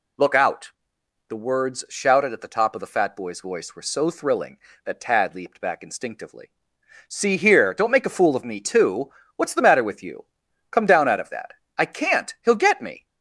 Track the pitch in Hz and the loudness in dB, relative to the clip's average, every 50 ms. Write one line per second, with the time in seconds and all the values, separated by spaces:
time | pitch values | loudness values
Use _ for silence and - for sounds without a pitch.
0 | _ _ _ - 143 139 135 131 139 113 - - - - _ _ _ _ _ _ | _ _ _ 0 0 2 4 4 2 2 0 -4 -16 -20 _ _ _ _ _ _
1 | _ _ _ _ _ _ 113 110 107 127 131 131 131 131 127 - - _ - - | _ _ _ _ _ _ -14 -10 -4 -4 -2 -2 -2 -4 -6 -10 -14 _ -14 -2
2 | - 135 131 139 147 131 113 - - - - 113 110 110 - 104 92 - - 117 | 2 4 4 4 2 -2 -8 -10 -14 -10 -2 -2 -2 -2 -2 -8 -12 -6 -2 -2
3 | 101 98 - - 95 90 87 - - 92 92 85 78 - - 85 - - - 139 | -2 -2 -4 -8 -10 -10 -10 -10 -10 -8 -8 -8 -10 -12 -18 -12 -10 -8 -4 -2
4 | 151 170 170 - 151 143 123 98 73 65 69 _ _ - - _ _ - 92 _ | -2 -2 -4 -4 -2 -2 -2 -2 -4 -10 -14 _ _ -20 -20 _ _ -10 -10 _
5 | - - 120 107 98 82 80 92 90 - _ - - 92 82 _ - 85 - - | -4 0 2 2 2 0 -4 -12 -14 -14 _ -8 -8 -8 -8 _ -12 -18 -12 -10
6 | - 78 73 - - 76 - 58 52 _ _ _ _ _ _ _ _ _ - - | -10 -10 -10 -12 -16 -16 -16 -20 -20 _ _ _ _ _ _ _ _ _ -20 -20
7 | _ _ - - - 302 294 170 156 214 196 151 107 95 92 - 202 220 254 262 | _ _ -8 -4 -2 -2 0 2 4 6 6 6 6 4 2 -2 0 2 2 0
8 | - 190 - - 180 160 135 120 - 120 107 101 101 - - 233 185 113 90 113 | 0 -2 2 4 4 4 4 0 -6 -8 -10 -8 -8 0 2 4 4 4 0 -4
9 | 139 - _ _ _ _ _ - 330 - - 339 262 208 160 135 113 104 92 - | -6 -8 _ _ _ _ _ -4 -4 -4 -2 4 6 6 6 6 2 -2 -6 -8
10 | 95 85 67 - - _ _ _ _ _ _ _ _ _ - 233 220 196 185 160 | -12 -14 -14 -14 -20 _ _ _ _ _ _ _ _ _ -2 0 4 4 4 4
11 | 147 127 107 90 - - - - - - - _ _ _ _ - 160 - - - | 4 2 0 0 -2 -8 -10 -12 -12 -14 -20 _ _ _ _ -2 -2 -2 -2 -6
12 | 302 381 359 117 - - - _ _ 233 240 214 370 415 - - 233 87 - - | -2 -2 -2 -2 -4 -8 -18 _ _ 0 2 4 2 0 0 0 -6 -14 -14 -16
13 | _ _ _ _ | _ _ _ _